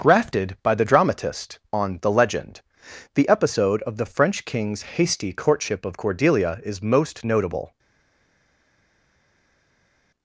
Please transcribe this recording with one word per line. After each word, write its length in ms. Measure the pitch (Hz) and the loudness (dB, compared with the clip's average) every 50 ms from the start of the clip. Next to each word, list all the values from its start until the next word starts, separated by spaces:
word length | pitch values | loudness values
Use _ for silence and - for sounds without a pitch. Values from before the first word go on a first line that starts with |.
grafted 560 | - 143 175 220 233 - - 107 95 92 95 _ _ | 6 6 4 4 2 -2 -2 -2 -2 -4 -8 _ _
by 100 | 110 110 | 0 2
the 120 | 107 113 | 2 4
dramatist 720 | 98 135 147 190 160 - - - 85 - - - _ - - _ _ | 6 6 6 6 4 0 -2 -4 -6 -6 -6 -14 _ -18 -20 _ _
on 280 | - 107 101 98 92 82 | -4 -2 -2 -2 -4 -2
the 80 | - 104 | -2 2
legend, 520 | 104 117 120 117 - 80 - - - - _ _ _ _ - - - - - _ _ | 4 4 4 2 2 -8 -8 -10 -20 -20 _ _ _ _ -20 -20 -20 -20 -20 _ _
the 160 | 139 139 - | 0 4 4
episode 540 | 208 - - 147 - - 104 98 104 110 - | 4 4 2 0 2 2 2 2 2 0 -2
of 140 | 120 107 | -6 -6
the 80 | 110 113 | -6 -8
French 400 | - - - 143 185 202 - - | -6 0 2 2 2 2 -4 -8
king's 360 | - - 120 107 104 104 101 | -6 -4 -4 -4 -4 -6 -8
hasty 500 | - - - - 175 175 - - - 95 | -10 -8 -2 -2 0 0 0 -4 -6 -8
courtship 540 | 87 - - 151 147 - - - 107 95 - | -6 -2 0 0 0 0 0 -6 -6 -4 -6
of 100 | 98 87 | -10 -8
Cordelia 640 | - - 104 92 87 139 170 156 110 90 85 82 - - | -4 -4 -4 -2 2 2 2 2 2 0 0 -2 -6 -8
is 180 | 107 101 92 | -10 -8 -6
most 460 | 104 107 120 143 160 - - - - | -2 2 2 2 2 0 -8 -10 -4
notable. 480 | 113 113 110 95 85 85 - 53 - _ _ _ _ _ _ _ _ _ _ _ _ _ _ _ _ _ _ _ _ _ _ _ _ _ _ _ _ _ _ _ _ _ _ _ _ _ _ _ _ _ _ _ _ _ _ _ _ _ _ | -2 0 0 0 -2 -6 -8 -8 -10 _ _ _ _ _ _ _ _ _ _ _ _ _ _ _ _ _ _ _ _ _ _ _ _ _ _ _ _ _ _ _ _ _ _ _ _ _ _ _ _ _ _ _ _ _ _ _ _ _ _